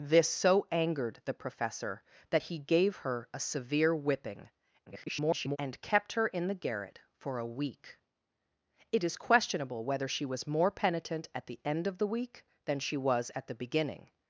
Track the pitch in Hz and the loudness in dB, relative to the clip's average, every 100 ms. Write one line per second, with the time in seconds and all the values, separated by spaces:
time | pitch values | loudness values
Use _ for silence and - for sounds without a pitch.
0 | 143 165 156 - 185 190 - 170 165 147 | 8 6 6 2 4 4 2 0 0 0
1 | 117 - - - - - 117 - 110 98 | -4 -4 -8 -6 -8 -4 -4 -2 -6 -8
2 | _ - _ 160 - 165 139 165 196 196 | _ -20 _ 0 0 -8 2 4 4 0
3 | 139 123 117 135 - 143 123 147 160 160 | -4 -4 -6 -8 -4 -6 0 2 4 2
4 | 143 139 113 101 98 _ _ _ - - | 0 0 -4 -12 -16 _ _ _ -18 -12
5 | - - 151 165 135 143 139 120 - 208 | -8 -2 0 0 -2 -4 -6 -8 0 0
6 | - - 226 180 175 196 135 107 98 - | 0 -2 -2 -2 -4 -2 -4 -4 -8 -16
7 | _ _ 139 123 117 120 143 - - - | _ _ -6 -4 -6 -4 -6 -6 -20 -20
8 | _ _ _ _ _ _ _ _ _ 220 | _ _ _ _ _ _ _ _ _ 0
9 | 170 - - 233 - 170 131 120 117 135 | 0 -4 4 4 4 -4 -4 -4 -2 -2
10 | 135 - 139 127 - 151 185 - 196 170 | -2 -4 -4 -4 -2 2 2 2 0 0
11 | - 160 160 127 - 123 147 151 180 180 | -4 -6 -6 -10 -10 -6 -2 -2 -2 -2
12 | 208 233 247 - _ _ - 143 - 147 | -2 -2 -6 -12 _ _ -4 -2 -2 -2
13 | 135 123 120 139 - 117 123 156 147 85 | 2 2 0 -8 -10 -10 -2 0 0 -4
14 | - _ | -16 _